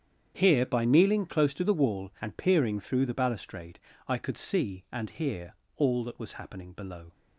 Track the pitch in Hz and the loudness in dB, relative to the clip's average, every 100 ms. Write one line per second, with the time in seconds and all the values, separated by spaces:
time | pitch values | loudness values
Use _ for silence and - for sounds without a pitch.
0 | _ _ _ - 190 131 131 123 117 147 | _ _ _ 2 4 4 2 2 6 6
1 | 196 214 180 156 143 - 180 175 131 98 | 6 2 0 2 0 2 -2 2 2 0
2 | 95 _ 110 - 185 180 120 104 - 127 | -8 _ -10 -2 2 2 2 -2 -2 0
3 | 127 117 127 113 - 92 85 - _ - | 0 0 -2 -2 -8 -10 -12 -16 _ -18
4 | - 123 - 117 - 196 110 95 _ 120 | -6 -4 -4 -6 -2 0 0 -6 _ -6
5 | 110 - 151 95 87 _ _ - 139 123 | -6 -4 -4 -4 -8 _ _ 0 2 2
6 | 120 - 110 - 95 98 90 90 98 87 | -4 -6 -10 -10 -12 -12 -12 -10 -10 -10
7 | 82 _ _ | -14 _ _